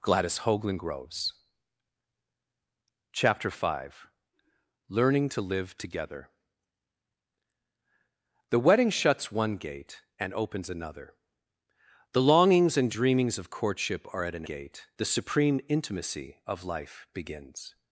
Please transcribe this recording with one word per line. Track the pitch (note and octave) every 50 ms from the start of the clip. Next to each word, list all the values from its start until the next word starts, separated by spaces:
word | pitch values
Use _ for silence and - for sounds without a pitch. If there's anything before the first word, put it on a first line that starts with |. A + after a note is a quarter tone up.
| -
Gladys | - F2+ F#2 F2 F2 - -
Hoagland | - A#2 G#2+ G#2 A2 G#2 F#2+ E2+
Groves | E2+ E2 D2 C2+ B1+ D#2+ - - - - - _ _ _ _ _ _ _ _ _ _ _ _ _ _ _ _ _ _ _ _ _ _ _ _ _ _ _ _ _ _ _ _ _ _ _
CHAPTER | - - - A#2+ G#2 - - G2
FIVE | - - - E2+ D#2 C2+ C2 C#2+ - - - _ _ _ _ _ _ _ _ _ _ _ _ _ _ _ _ _
Learning | F#2+ A2 B2 C3 C#3 C#3+ C#3+ C3+
to | - B2
Live | G2+ F2+ F#2+ F#2+ F#2 F#2 -
Together | - - F2+ E2+ E2+ D#2 - D2 C#2 C2 _ _ _ _ _ _ _ _ _ _ _ _ _ _ _ _ _ _ _ _ _ _ _ _ _ _ _ _ _ _ _ _ _ _ _ _ _ _ _ _ _ _ _ _ _
The | -
wedding | A#2+ B2 D#3 G3 A#3+ B3 A3
shuts | - - - D3+ C#3 - - -
one | G#2 A2 A2 G#2+ G#2
gate | F2+ - D2+ C#2+ C#2 C#2 - - - _ _ _
and | _ G2+ F#2+ F#2+
opens | A2 A2 - - G2 F2 -
another. | F2+ E2 E2 D#2+ D2 C#2+ C2+ - _ _ _ _ _ _ _ _ _ _ _ _ _ _ _ _ _ _ _ _ -
The | B2+
longings | C3 C#3 D3+ E3 F3+ G3 F#3 F3 F3 E3+ -
and | D3 B2+ A#2
dreamings | G#2 G#2+ B2 C3 C3 B2+ B2+ A#2+ G#2+
of | - F2 -
courtship | - - - G#2 F#2+ - - - F#2+ E2+ - -
are | - F#2+ F2
at | F2 E2
an | E2
gate. | D#2+ D2+ D2+ C#2+ C#2 C#2+ - - - _ _ -
The | A2
supreme | - - A#2+ - - - D3+ D3 D3 C#3+ C3 -
intimacy | - D3 D#3 - - G#2 F2 D#2+ - - D2+ C2+ C2+ - _ _
of | - G2+ F2+ F2+
life | F#2 E2+ D#2+ D2 - - - - _ _
begins. | - D#2+ D#2 D#2 D2 C#2+ C2+ C2 - - - _ _ _ _